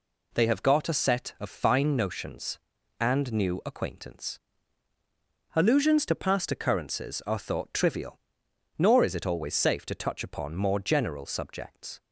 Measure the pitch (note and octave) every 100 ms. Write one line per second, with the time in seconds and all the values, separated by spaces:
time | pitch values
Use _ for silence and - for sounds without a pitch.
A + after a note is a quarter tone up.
0 | _ _ _ - A#2 G2+ C3+ D3 - -
1 | - B2 - - G#2 - A2+ B2+ D3+ C3+
2 | G2 - D#2 A#1+ - - _ _ _ _
3 | A#2 C3+ B2+ A2 F#2+ F2+ - - D2 B1+
4 | - - - - _ _ _ _ _ _
5 | _ _ _ _ _ D#3+ F#3+ C#4 C#4+ D4+
6 | - - F#3+ F#3+ - - - G2 D2 -
7 | A#1 - - A2 - E2+ - - F2 F2
8 | C2 - _ _ _ _ _ - F#3 B3
9 | A2+ F2 F#2+ E2+ D2 - D#3+ E2 - -
10 | - - - - D2 E2+ G2 G2+ G2+ D3+
11 | G2+ C#2+ C#2 - C#2+ - - _ - -
12 | _